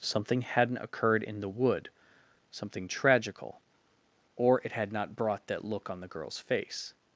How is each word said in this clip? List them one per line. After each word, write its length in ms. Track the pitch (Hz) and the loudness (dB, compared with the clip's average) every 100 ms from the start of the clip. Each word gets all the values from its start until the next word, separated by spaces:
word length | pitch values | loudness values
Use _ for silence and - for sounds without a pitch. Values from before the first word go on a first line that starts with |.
Something 400 | - 107 104 127 | 0 -2 2 0
hadn't 360 | 120 - 120 123 | 2 2 2 0
occurred 460 | 110 - 113 110 | -6 0 4 4
in 200 | 107 107 | 0 -6
the 80 | 101 | -6
wood, 400 | 104 127 87 - _ _ _ _ _ _ | 2 2 2 -4 _ _ _ _ _ _
something 360 | - 104 101 92 | -12 -10 -8 -8
tragical, 720 | - 139 127 110 - 60 - _ _ _ _ _ _ _ - | 2 4 4 2 -10 -14 -14 _ _ _ _ _ _ _ 2
or 240 | 123 127 | 4 4
it 80 | 110 | 2
had 220 | - 101 | -4 -2
not 240 | 107 101 | -2 -4
brought 320 | 110 113 101 - | -2 0 0 -2
that 180 | 95 | -4
look 240 | 104 104 - | -2 -4 -4
on 120 | 90 | -8
the 60 | 90 | -8
girl's 320 | 82 67 - | -8 -8 -10
face. 540 | - 117 - - - _ _ | -2 -2 -2 -10 -12 _ _